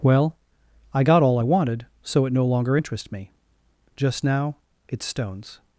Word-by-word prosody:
Well, 140 +4 +4 0.6
I 135 0 +3
got 160 +2 +7
all 125 -2 +4
I 120 - +1
wanted, 125 -6 +1 0.2
so 140 -3 +1
it 130 - -3
no 130 0 +2
longer 125 +2 +1
interests 140 -8 -3
me. 100 -3 -13 0.6
Just 135 0 -2
now 140 +1 0 0.3
it's 125 -5 -7
stones." 105 -4 -8
130 Hz, 165 wpm, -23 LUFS, 120-140 Hz, 0.6 s, got